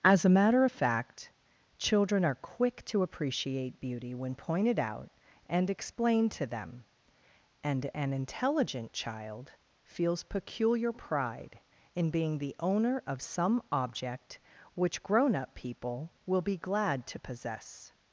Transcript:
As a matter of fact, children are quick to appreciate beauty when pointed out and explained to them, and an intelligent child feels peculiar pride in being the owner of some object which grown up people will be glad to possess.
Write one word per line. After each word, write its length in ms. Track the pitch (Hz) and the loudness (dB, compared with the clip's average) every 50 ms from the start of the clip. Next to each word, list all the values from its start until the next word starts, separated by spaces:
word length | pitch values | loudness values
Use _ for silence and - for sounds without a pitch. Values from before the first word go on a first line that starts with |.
| - | 8
As 220 | 180 196 185 - | 8 6 8 8
a 40 | 185 | 8
matter 360 | 185 190 202 214 240 254 262 | 8 8 8 6 6 6 4
of 80 | 254 | 4
fact, 580 | - - 139 123 117 117 120 _ _ - - - _ _ _ _ _ _ _ _ _ | 2 0 0 2 2 0 -2 _ _ -20 -20 -20 _ _ _ _ _ _ _ _ _
children 460 | - - - 220 208 202 190 208 196 180 | -6 -2 2 2 2 4 2 2 2 2
are 120 | 151 127 | 2 2
quick 500 | _ - - - - 247 247 - - - | _ -8 -16 -2 0 0 0 0 -6 -12
to 160 | - - 202 | -2 0 0
appreciate 800 | 185 180 - - 156 135 127 - - 139 131 135 127 127 123 _ | 0 0 -2 -4 -4 -2 -2 -2 -4 -2 -2 -2 -4 -6 -8 _
beauty 320 | - 127 123 120 123 123 123 | -6 -6 -6 -6 -6 -8 -8
when 200 | 123 131 127 127 | -6 -6 -6 -6
pointed 460 | - - - 160 180 214 233 233 165 | -6 -4 -2 0 2 2 2 2 2
out 300 | 123 110 107 123 131 - _ _ _ - - _ _ | 0 -2 -4 -8 -10 -14 _ _ _ -20 -20 _ _
and 240 | - 165 180 185 180 | -2 0 0 2 0
explained 640 | 196 - - - _ - 233 233 226 226 226 220 | -2 -6 -8 -12 _ 0 2 2 4 4 2 0
to 140 | - - 147 | 0 -4 -4
them, 400 | 117 123 110 101 85 - 127 - _ _ _ _ _ _ _ _ _ _ _ _ _ _ _ | -4 -4 -8 -8 -10 -12 -16 -18 _ _ _ _ _ _ _ _ _ _ _ _ _ _ _
and 280 | - 147 139 131 127 - - | -4 -2 0 0 -2 -4 -4
an 200 | 151 143 135 135 | -2 -2 -2 -2
intelligent 800 | 135 135 - - - 254 269 302 320 233 - - 123 113 110 - | -2 -4 -6 -6 -2 -2 0 2 2 0 0 -2 -8 -8 -8 -8
child 580 | - - 117 110 110 107 110 107 117 135 - - _ _ _ _ _ _ | -8 -6 -6 -6 -6 -8 -10 -10 -12 -14 -16 -20 _ _ _ _ _ _
feels 400 | - - - 170 170 175 170 - | -14 -4 -2 0 0 0 -2 -4
peculiar 680 | _ - 196 - - - - 220 226 240 233 233 240 233 | _ -6 -6 -6 -6 -4 0 2 2 2 2 0 -2 -4
pride 680 | 247 - - 156 143 131 117 113 127 - 135 - - _ _ _ _ _ _ _ | -6 -6 -2 0 0 0 -2 -4 -8 -12 -16 -18 -20 _ _ _ _ _ _ _
in 140 | 175 170 160 | 0 0 2
being 280 | 151 165 165 156 156 | 2 2 2 2 0
the 180 | 143 143 139 - - | -2 -2 -4 -4 -2
owner 440 | 160 185 196 214 226 240 262 262 - | 0 0 2 2 2 2 0 -2 -2
of 160 | - 139 127 | -4 -6 -6
some 400 | - - - - 175 196 233 240 - _ | -6 -6 -2 0 2 2 2 0 0 _
object 680 | 151 135 127 123 120 - 127 123 123 - _ _ - - _ - - - - - _ | -2 0 0 -2 -4 -6 -6 -6 -6 -8 _ _ -20 -20 _ -20 -20 -20 -20 -14 _
which 280 | 180 180 170 - - | 0 0 0 0 -4
grown 320 | - - 202 226 277 285 196 | -2 2 2 4 4 4 2
up 200 | 135 131 - _ | 0 -2 -6 _
people 580 | - - 123 120 _ - 123 123 123 156 165 _ _ _ | -10 -8 -8 -8 _ -6 -6 -4 -4 -8 -10 _ _ _
will 160 | - 185 185 | 0 0 2
be 140 | 160 202 196 | 2 0 -4
glad 480 | 165 - 185 196 208 214 180 143 127 123 | -2 -2 -2 0 0 0 0 0 -2 -4
to 120 | - - - | -8 -12 -12
possess. 720 | - - 123 - - 120 110 - - - - - - - _ _ _ _ | -10 -10 -10 -8 -6 -8 -8 -8 -12 -18 -20 -20 -20 -20 _ _ _ _